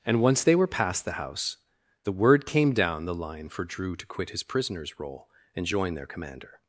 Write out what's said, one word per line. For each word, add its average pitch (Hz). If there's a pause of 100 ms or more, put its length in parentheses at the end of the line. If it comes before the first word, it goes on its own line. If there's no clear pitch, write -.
And 117
once 131
they 165
were 185
past -
the 85
house, - (460)
the 101
word 123
came 147
down 85
the 90
line 78
for -
Drew 90
to -
quit -
his -
prisoner's 92
role 69 (260)
and 92
join 95
their 69
commander. 69 (100)